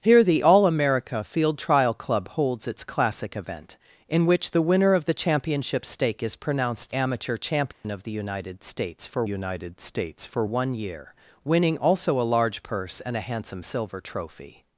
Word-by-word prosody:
Here 230 +2 +10
the 175 -6 +4
All 195 +3 +9
America 135 - +2
Field 155 +3 0
Trial 135 -7 +4
Club 100 -3 -3
holds 130 -7 -2
its - - -6
classic - - -2
event, - - -10 0.3
in 165 +1 +3
which 175 +1 +3
the 170 - +3
winner 190 +3 +5
of 175 -5 0
the 165 - +2
Championship 145 -5 -1
stake 115 +2 -2
is 110 -1 -3
pronounced 125 -5 -3
amateur 130 -2 -2
champion 140 -8 -3
of 100 -2 -8
the 110 - -10
United 100 -3 -7
States 80 -2 -6
for 125 -5 -3
United 95 -4 -6
States - - -7
for 115 - -2
one 125 +4 -1
year, 105 -6 -8 0.3
winning 165 +1 +3
also 175 -4 +2
a 120 - +1
large 115 -2 +1
purse 95 -5 -6
and 125 -1 -5
a 110 - -2
handsome 110 -6 -7
silver 95 +1 -5
trophy." 70 -6 -11
125 Hz, 175 wpm, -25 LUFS, 105-155 Hz, 0.3 s, Here